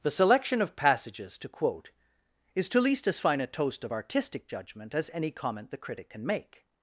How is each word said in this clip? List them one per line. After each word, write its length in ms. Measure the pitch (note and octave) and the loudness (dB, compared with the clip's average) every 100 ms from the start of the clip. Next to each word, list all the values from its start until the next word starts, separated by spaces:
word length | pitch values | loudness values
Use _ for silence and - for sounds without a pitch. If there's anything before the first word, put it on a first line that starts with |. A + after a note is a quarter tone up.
The 80 | D3+ | 0
selection 500 | - F#3+ C4 - A#3+ | 4 6 6 4 0
of 140 | G3 | -2
passages 640 | - C#3+ B2+ A#2 G#2+ F#2+ - | 4 4 4 -2 -8 -10 -8
to 100 | C3 | -10
quote 440 | - D3 E2+ - _ _ _ _ _ _ | -2 -2 -2 -14 _ _ _ _ _ _
is 120 | F#3 F#3 | -2 2
to 120 | B3 | 4
least 260 | B3+ C#4 - | 4 2 2
as 120 | - | 2
fine 200 | E3 C#3+ | 2 2
a 80 | B2+ | -2
toast 360 | - C#3+ - | -2 -2 -2
of 100 | A#2 | -6
artistic 560 | A2 - C#4 C4+ B2+ - | -8 -2 0 0 -4 -8
judgment 480 | G2+ F2+ G#2+ A2 | -10 -10 -14 -6
as 160 | D3+ D#3 | -2 -2
any 180 | E3+ D#3 | -2 -4
comment 400 | - B2+ G#2+ G#2+ | -4 -4 -4 -10
the 60 | C3+ | -12
critic 340 | - A2+ - | -10 -10 -12
can 140 | A2 | -8
make. 400 | B2+ G3+ - - _ _ | -4 -4 -6 -20 _ _